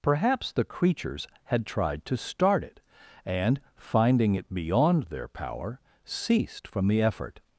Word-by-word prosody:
Perhaps 225 - +2
the - - +1
creatures 175 -3 -1 0.2
had 115 -2 0
tried 80 -8 -3
to 130 - -2
'start' 190 - +2
it, - - -17 0.5
and, 100 +10 +1
finding 115 -2 +3
it 95 0 -5
beyond 130 - +3
their - - -9
power, 120 +6 -8 0.2
ceased 230 -1 -1
from 95 -2 -1
the 110 +2 +4
effort. 110 - -2
115 Hz, 140 wpm, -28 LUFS, 95-150 Hz, 0.5 s, the